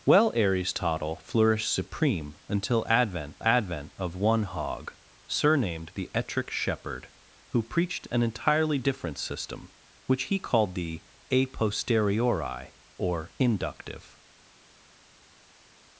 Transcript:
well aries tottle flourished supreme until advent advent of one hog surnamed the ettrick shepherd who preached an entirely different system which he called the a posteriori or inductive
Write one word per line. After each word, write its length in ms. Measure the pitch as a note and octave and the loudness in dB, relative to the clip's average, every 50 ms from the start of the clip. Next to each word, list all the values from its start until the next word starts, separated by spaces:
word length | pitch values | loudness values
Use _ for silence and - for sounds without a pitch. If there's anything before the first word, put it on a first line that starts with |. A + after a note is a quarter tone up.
| _ | _
well 280 | C3+ D#3 G3 A#3 A3+ - | 6 6 6 6 4 2
aries 400 | A#2+ G#2+ G2 F#2+ F#2 F2+ - - | 2 2 4 2 2 0 -2 -4
tottle 440 | - F#2+ E2+ D#2+ E2 D#2 D#2 E2 | -2 0 0 0 0 -2 -4 -6
flourished 540 | - - - - A2+ A2 A2+ A2 G#2+ - - | -6 -10 0 4 4 6 6 4 2 0 -2
supreme 680 | - - F2+ - - - D#3+ D3 G#2 E2 D2 D2 D2 - - - | -2 -2 -2 -4 -2 0 0 2 2 0 -4 -6 -10 -14 -6 -2
until 380 | G#2+ G2+ - - A#2+ A#2 - | -2 -2 0 2 0 0 2
advent 500 | - A2+ A#2+ B2 G#2 F2+ E2 D2 D2+ D#2+ - - | 2 2 2 2 0 -2 -6 -6 -6 -10 -2 0
advent 500 | A2+ A#2 B2+ G#2+ F2+ E2+ D2 D2 - - - | 2 2 2 2 -2 -6 -6 -6 -10 -6 -4
of 180 | F#2+ F2 E2+ | -4 -4 -2
one 280 | F2+ G2 A2 A2+ A2+ G#2 | 0 2 2 4 2 0
hog 500 | F2+ F2+ E2+ D2+ C#2 B1 A1+ D2+ - - - - - - - - | -2 -4 -4 -4 -4 -4 -6 -8 -12 -14 -16 -20 -20 -20 -20 -10
surnamed 680 | - - - - D3 D#3 D3 A2+ F2+ E2 D#2+ D#2+ - - | -8 -4 0 2 2 4 4 2 0 -2 -4 -8 -8 -6
the 160 | - F#2 - - | -6 -6 -2 -2
ettrick 360 | A2+ A#2+ - - C3 B2 - | -2 -2 0 -2 -4 -4 -2
shepherd 580 | - - - - E2 - - D2 C2 B1+ - - - - - - - - - - | -6 -4 -2 -2 -2 -4 -4 -8 -8 -8 -10 -14 -20 -20 -20 -20 -20 -20 -14 -2
who 140 | - A#2+ | 0 0
preached 460 | A2+ - - E3+ F3+ F3 - - - - | 0 2 0 0 0 0 -4 -10 -8 -2
an 120 | - A#2+ | 0 0
entirely 560 | A#2+ A2+ A2+ - - D3+ D3+ D#3 D#3+ D#3 D3+ C3+ | 0 0 -2 -2 0 0 2 2 2 0 0 0
different 400 | A2+ C3+ A#2+ - - E2 D2+ - | 0 -2 -2 -2 -6 -6 -6 -6
system 520 | - - C#2+ - - - A#1 G#1 - - - - - - - - _ | -8 -8 -8 -8 -8 -10 -10 -12 -12 -18 -20 -20 -20 -20 -20 -16 _
which 180 | - C3 B2+ - | 0 0 0 2
he 140 | - G3 F#3+ | -2 -2 -2
called 360 | - - - A2+ G#2+ F#2+ F2+ | 0 2 2 2 2 2 0
the 280 | F#2+ F2 E2 E2 - - - - - - - | -4 -4 -4 -6 -8 -10 -18 -20 -20 -4 0
a 140 | B2+ C3 C3 | 2 2 2
posteriori 1300 | B2+ - - A2+ G#2 G#2 - - - A2+ A2 G#2+ G2+ G2+ A2 A#2+ B2 G#2 E2 C#2+ C2 B1+ B1 C2 - - - - - - | 0 0 0 0 0 0 -2 0 2 2 4 4 4 2 2 2 2 2 0 -2 -4 -6 -8 -10 -14 -18 -20 -20 -20 -8
or 360 | - G#2+ F2+ F2 E2 D#2+ E2 - - | -4 -2 -2 -2 -2 -4 -8 -2 2
inductive 800 | B2+ B2 A2 F#2 E2 D2+ C2+ - - - - - - - - - - - - - - - - - - - - - - - - - - - - - - - - - - - - - - - - - - - _ | 2 2 2 0 -2 -4 -6 -8 -12 -12 -12 -12 -14 -18 -20 -20 -20 -20 -20 -20 -20 -20 -20 -20 -20 -20 -20 -20 -20 -20 -20 -20 -20 -20 -20 -20 -20 -20 -20 -20 -20 -20 -20 -20 -20 -20 -20 -20 -20 -20 _